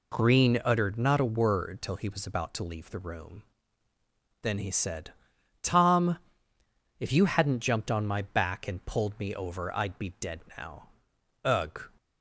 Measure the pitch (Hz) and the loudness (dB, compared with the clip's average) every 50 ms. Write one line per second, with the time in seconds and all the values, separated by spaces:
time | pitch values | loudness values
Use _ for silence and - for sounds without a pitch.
0 | _ _ - - 113 117 127 131 131 123 117 120 - 120 117 113 107 98 101 113 | _ _ -2 2 4 6 6 8 6 6 4 2 2 2 2 2 2 0 0 0
1 | 117 139 143 143 135 117 113 113 113 110 101 92 87 87 95 - - - 92 - | 2 2 2 2 2 0 2 2 2 4 2 2 -2 -6 -10 -10 -6 -6 -6 -4
2 | - 101 - 98 - 98 - 87 80 - - - 101 85 82 80 80 - - 98 | -6 -6 -6 -6 -10 -6 -4 -6 -6 -6 -6 -8 -6 -6 -6 -10 -12 -10 -12 -10
3 | 95 85 82 82 80 80 80 104 - _ _ _ _ _ _ _ _ _ _ _ | -8 -8 -10 -10 -12 -14 -16 -18 -20 _ _ _ _ _ _ _ _ _ _ _
4 | _ _ _ _ _ _ _ _ - 113 104 98 95 98 92 - - 95 82 80 | _ _ _ _ _ _ _ _ -4 -2 -2 -2 -4 -4 -4 -2 -2 -4 -4 -6
5 | 82 - - _ _ _ _ _ _ _ _ _ - - - 175 175 175 180 175 | -10 -14 -20 _ _ _ _ _ _ _ _ _ -6 2 4 6 6 6 4 4
6 | 175 175 170 - _ _ _ _ _ _ _ _ _ _ _ _ _ _ _ _ | 4 2 0 -4 _ _ _ _ _ _ _ _ _ _ _ _ _ _ _ _
7 | 117 104 123 160 202 175 - - 156 143 131 117 - - 120 110 107 - 117 107 | -4 2 4 4 4 6 4 2 2 2 0 0 0 0 0 0 0 0 -2 0
8 | 107 104 101 104 101 - _ 113 92 90 92 - - - 95 90 _ - - 113 | 0 0 -2 -2 -4 0 _ 0 0 0 -4 -6 -6 -8 -8 -8 _ -4 -2 -2
9 | 107 104 104 - 104 98 104 - 95 87 87 92 87 92 - 104 104 101 90 _ | -2 -2 -2 -4 -6 -6 -4 -6 -6 -6 -6 -6 -6 -4 -2 -2 -4 -4 -4 _
10 | 104 90 - _ - 90 82 76 - - - - - 82 76 76 - - _ _ | -8 -8 -6 _ -8 -8 -8 -8 -12 -18 -14 -12 -12 -12 -12 -16 -20 -20 _ _
11 | _ _ _ _ _ _ _ _ - 131 123 95 80 80 _ - - - _ _ | _ _ _ _ _ _ _ _ 0 2 2 2 0 -4 _ -14 -16 -16 _ _
12 | _ _ _ _ | _ _ _ _